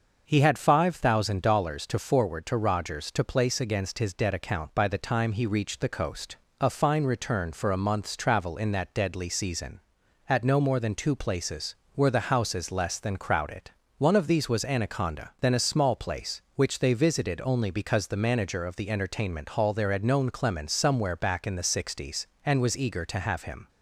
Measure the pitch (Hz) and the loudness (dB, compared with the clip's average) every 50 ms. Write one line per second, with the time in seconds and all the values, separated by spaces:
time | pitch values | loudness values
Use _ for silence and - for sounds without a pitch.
0 | _ _ _ _ _ - 151 143 139 156 123 - - - 147 151 175 185 160 - | _ _ _ _ _ 2 4 6 6 6 4 4 4 6 6 6 6 2 0 2
1 | - 127 113 110 101 - 101 92 - 113 107 107 90 82 73 71 - - - 104 | 2 4 4 4 2 2 0 2 4 4 4 4 2 -2 -6 -8 -6 -4 -4 -4
2 | - - 147 131 113 90 80 82 80 - 127 117 104 107 92 87 80 - 78 76 | 0 2 2 2 2 2 -2 -6 -4 -2 -2 0 2 2 2 0 -2 -4 -8 -8
3 | - - _ - 127 - - 131 123 127 - - 131 104 107 98 98 - - - | -8 -4 _ -2 -2 0 2 2 2 2 0 -2 -2 -2 0 -2 -2 -4 -2 -4
4 | 120 98 - - 117 101 92 90 - - 98 82 76 - _ 117 104 98 101 98 | -4 -4 0 0 0 0 0 -2 -4 -4 -4 -4 -4 -2 _ 0 2 2 0 -4
5 | - - 123 113 117 113 107 104 120 104 101 107 101 - - - - 123 - - | -2 -2 0 0 0 0 0 -2 -2 0 0 0 -2 -2 -6 -6 -6 -6 -2 -4
6 | 82 73 67 - - - - _ _ _ _ _ 139 123 - - 160 147 147 156 | -4 -4 -4 -10 -12 -14 -16 _ _ _ _ _ 0 0 2 2 2 2 4 2
7 | 147 131 123 - - - 123 98 87 82 76 - - 104 95 92 98 104 107 104 | 2 0 -2 -2 -2 -2 -2 -2 -2 -4 -6 -2 0 0 0 2 2 0 0 -2
8 | 98 - - - - 135 117 104 90 87 80 - 110 107 101 95 90 - _ 113 | -4 -8 -10 -2 0 2 2 2 0 -2 -6 -4 -2 0 0 -2 -2 -2 _ -2
9 | 101 92 85 92 90 85 - - 107 92 82 - 76 67 - - _ _ _ _ | -2 -2 -2 -6 -6 -6 -6 -4 -4 -4 -4 -6 -8 -10 -14 -18 _ _ _ _
10 | _ _ _ _ _ - 139 120 110 131 135 147 143 135 131 127 113 107 101 - | _ _ _ _ _ 0 0 2 2 2 2 4 4 2 2 2 0 0 -2 0
11 | - 156 139 - - 117 95 87 - - 82 73 - - - _ _ _ _ 139 | 0 -2 -2 0 -2 -4 -4 -2 -4 -6 -8 -8 -10 -10 -12 _ _ _ _ 2
12 | 139 139 113 117 - - 139 123 110 - - 90 85 - 92 92 87 85 - - | 2 4 4 2 0 2 2 2 2 0 -4 -6 -6 -4 -2 -2 -2 -2 -4 -6
13 | - 107 98 - - - 101 80 76 - - - _ - _ _ _ _ _ _ | -4 -4 -4 -4 0 0 0 0 0 -4 -10 -14 _ -18 _ _ _ _ _ _
14 | 135 156 196 208 160 147 170 160 127 - 120 107 - 127 139 123 107 - - - | 2 4 4 4 4 4 2 2 2 0 0 0 0 0 0 0 -2 -2 -2 -2
15 | 98 82 78 73 - - _ _ - 127 123 120 - - - 156 143 131 110 - | -2 -2 -2 -6 -12 -16 _ _ 2 4 4 4 2 0 2 2 2 2 2 0
16 | - - 78 65 - - - - _ _ _ - 139 131 - - - 127 123 110 | -4 -6 -6 -6 -6 -8 -10 -10 _ _ _ 0 0 0 2 0 2 2 4 4
17 | 151 165 143 - 107 95 87 - - 131 131 123 113 98 82 104 - - - 107 | 4 2 2 0 -2 -2 -4 -2 0 0 0 2 0 0 -2 -4 -2 2 0 0
18 | 92 - - 98 107 117 123 120 101 87 - 90 85 90 92 - 104 95 110 101 | 0 0 -2 0 0 2 2 0 0 -2 -4 -4 -4 -6 -6 -6 -4 -2 -2 -2
19 | 95 92 - - 110 95 85 78 71 - - - 107 104 101 110 107 98 98 98 | -2 -4 -2 -4 -4 -2 -4 -6 -8 -6 -2 0 0 2 2 0 0 0 0 0
20 | 101 120 135 143 135 123 - - - 117 92 78 73 - - - - 147 139 123 | 2 2 2 2 2 -2 -2 -2 -2 -2 -2 -2 -4 -4 -4 0 2 2 2 2
21 | 107 92 87 - - 98 92 87 - 110 95 90 87 - - 101 87 - - - | 0 0 -2 0 0 0 0 0 -2 -4 -4 -2 -2 -2 -2 -2 -4 -6 -8 -10
22 | 139 139 - - - _ _ _ _ 147 143 131 123 120 - - 135 117 87 90 | -10 -8 -8 -10 -10 _ _ _ _ 0 2 2 2 0 0 -2 -4 -4 -4 -4
23 | 85 - - 101 92 110 92 82 - - 65 65 73 _ _ _ | -6 -4 -6 -4 -2 -2 -4 -4 -6 -12 -12 -14 -16 _ _ _